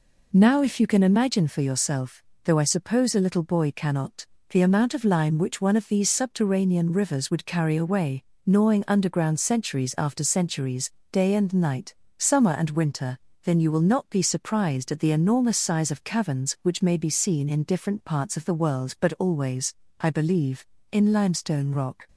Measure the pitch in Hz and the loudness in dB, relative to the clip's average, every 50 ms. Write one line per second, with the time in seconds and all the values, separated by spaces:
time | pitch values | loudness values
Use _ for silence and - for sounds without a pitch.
0 | _ _ _ _ _ _ - 185 202 240 269 285 285 240 - - 226 - - 196 | _ _ _ _ _ _ 6 6 8 8 6 4 0 0 0 0 0 2 4 4
1 | 190 190 196 226 254 262 - 220 165 143 - - 139 135 131 131 - - 147 131 | 4 4 4 2 2 0 0 0 0 0 -2 -2 -2 -2 -2 -2 -2 -2 -2 -4
2 | 131 127 - - _ - - _ _ - 165 151 147 - - 175 _ - 208 247 | -4 -8 -12 -20 _ -20 -20 _ _ 0 2 2 2 0 0 -2 _ 0 0 0
3 | 254 233 - 208 185 185 - 185 160 - 180 170 156 147 - - - 147 139 139 | 0 2 2 0 0 2 0 -2 -2 0 0 0 0 0 -2 -2 -4 -2 -2 -2
4 | 135 - _ - - _ - - _ _ - 185 180 185 190 202 233 240 - 262 | -4 -6 _ -18 -20 _ -20 -20 _ _ 2 2 4 4 4 4 2 0 -2 -2
5 | 233 214 185 160 156 156 160 151 180 - - - 190 196 202 226 208 - 214 202 | 0 2 2 2 2 0 0 0 -2 -2 -4 -2 0 2 2 0 0 0 -2 0
6 | 202 - - - 262 247 _ - 220 196 190 190 196 185 180 175 170 170 165 196 | 0 0 0 -2 -4 -6 _ -2 0 0 2 2 2 2 2 2 0 0 0 0
7 | 208 - 147 135 135 - 170 156 - - - 175 160 156 156 156 165 165 202 202 | -2 0 -2 -4 -2 -4 -4 -6 -6 -6 -4 -2 0 0 0 -2 -2 -2 -2 -2
8 | 165 139 135 135 _ - - _ _ 190 190 202 214 220 214 202 202 - 202 208 | -2 -2 -4 -8 _ -16 -20 _ _ 2 4 4 4 4 2 0 0 2 0 2
9 | 190 175 - 175 160 156 156 151 - - 240 233 - - - 135 131 127 - - | 2 0 0 0 0 0 0 -2 -2 -2 -2 -2 -2 -2 -4 -2 -4 -2 -2 -4
10 | 160 147 - - 147 - - 190 180 165 - - 135 131 127 127 131 - - - | -4 -4 -2 -4 -4 -2 0 0 -2 -2 -4 -4 -4 -4 -4 -6 -6 -8 -10 -18
11 | _ _ - 196 185 190 202 208 202 180 185 185 175 147 131 127 - - - _ | _ _ -2 0 2 2 2 0 0 0 2 0 2 0 -2 -4 -6 -12 -20 _
12 | - - _ _ - - 285 277 247 185 147 - 165 156 147 165 160 147 - - | -20 -20 _ _ -2 0 2 4 4 2 2 0 -2 -2 0 0 0 -2 -2 -4
13 | 139 127 131 - - - - _ _ 180 170 165 160 156 151 160 165 185 240 269 | -6 -6 -8 -10 -16 -20 -20 _ _ 0 2 2 2 2 2 2 2 2 2 0
14 | - _ - 196 175 - - 165 _ - 220 214 202 165 135 131 131 - 147 151 | -2 _ -2 -2 -2 0 -4 -6 _ -4 -2 -2 0 0 -2 -4 -4 -6 -6 -2
15 | - 156 156 151 165 196 233 254 247 240 196 - - - 170 160 156 - 151 - | 0 0 2 2 2 2 2 2 2 0 0 -2 -2 -2 -2 -2 -2 -2 -4 -8
16 | _ - - 233 214 - 135 131 131 139 - _ _ 180 175 - 190 180 175 165 | _ -6 -4 -4 -2 -2 -4 -4 -4 -6 -8 _ _ -4 0 0 0 0 0 0
17 | 160 156 - - - 208 170 143 139 143 147 151 151 - 190 170 - 202 202 214 | -2 -2 -2 -2 -2 0 0 0 0 -2 -2 -2 -2 -2 -2 -2 -2 -6 -6 -6
18 | _ - 160 143 135 - - 165 151 - 175 156 165 156 135 131 127 131 - _ | _ -4 -4 -4 -4 -4 -6 -6 -4 -4 -2 0 0 -2 -2 -2 -6 -8 -4 _
19 | - 175 160 _ 190 185 170 143 139 131 127 127 127 - - - - - _ _ | -2 -2 0 _ -2 -2 0 -2 -2 -4 -4 -4 -6 -8 -8 -12 -20 -20 _ _
20 | - 160 143 165 151 160 190 180 143 131 135 - - _ - - _ _ - 208 | -2 0 0 0 0 2 2 0 0 -2 -4 -6 -12 _ -20 -20 _ _ 0 2
21 | 208 208 214 208 202 190 170 - - - 160 143 139 139 139 147 135 131 - _ | 2 2 2 2 2 0 -2 -2 -4 -4 -2 -2 -2 -2 -2 -2 -4 -4 -8 _
22 | - _ - | -20 _ -20